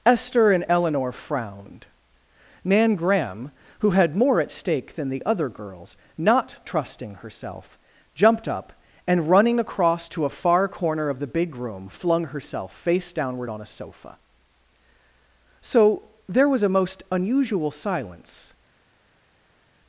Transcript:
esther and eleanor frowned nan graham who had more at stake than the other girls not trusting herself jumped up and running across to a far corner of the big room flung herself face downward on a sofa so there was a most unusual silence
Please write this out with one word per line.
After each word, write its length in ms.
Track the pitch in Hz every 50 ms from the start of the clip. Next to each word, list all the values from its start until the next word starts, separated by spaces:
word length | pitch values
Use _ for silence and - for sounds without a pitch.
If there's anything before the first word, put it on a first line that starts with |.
| _
esther 460 | 233 247 233 - - - 240 226 214
and 140 | 190 175 175
eleanor 440 | - 175 175 175 160 151 139 131 127
frowned 760 | 123 - - - 151 127 117 104 98 98 101 - 87 107 - _ _ _ _ _ _ _ _ _ _ _ _ _ - _ _
nan 300 | 185 190 214 226 226 214
graham 560 | 165 165 185 202 180 135 101 92 104 123 147 _ _ _ - - _
who 100 | - 214
had 260 | 170 190 180 160 143
more 240 | 190 240 285 240 175
at 100 | 147 -
stake 440 | - - - 185 165 135 - - -
than 140 | - 147 135
the 140 | 131 135 -
other 220 | - 226 180 151 123
girls 480 | 104 - 107 101 95 87 87 - - _ _ _ _
not 400 | - 160 202 233 262 262 - - - _
trusting 520 | - - 160 131 - - - 127 107 98
herself 640 | 95 - 113 - - - 107 92 95 - - - _ _ _ _ _ _ _ _
jumped 340 | - 190 220 233 - - 156
up 240 | 117 95 - - - _ _ _ _ _ _
and 220 | - 180 180 156 156
running 300 | 185 196 220 233 240 240
across 500 | 226 - - - 180 165 170 170 - -
to 160 | - 170 151
a 60 | 139
far 380 | - - - 175 170 180 196 190
corner 400 | - - 180 160 156 156 151 147
of 120 | 135 127
the 60 | 139
big 300 | 123 - 160 175 170 139
room 320 | 123 123 117 101 95 95 -
flung 380 | - - - 175 165 170 170
herself 460 | 131 139 143 - - - 117 95 95 -
face 380 | - - 175 170 185 180 -
downward 380 | - 160 139 131 127 123 123 117
on 120 | 107 107
a 60 | 107
sofa 500 | - - - - - - - - 53 - _ _ _ _ _ _ _ _ _ _ _ _ _ _ _ _ _ _ _ _ _ _ _ _ _ _ _ _ _
so 500 | - - - 240 214 214 214 - - - _ _ _ -
there 200 | 175 247 277 294
was 140 | 269 233
a 60 | 208 190
most 340 | 190 190 190 180 - - - _
unusual 600 | 185 180 180 202 254 277 269 214 220 180 151 147
silence 840 | - - - 214 185 156 117 90 87 85 - - - - - - - _ _ _ _ _ _ _ _ _ _ _ _ _ _ _ _ _ _ _ _ _ _ _ _ _ _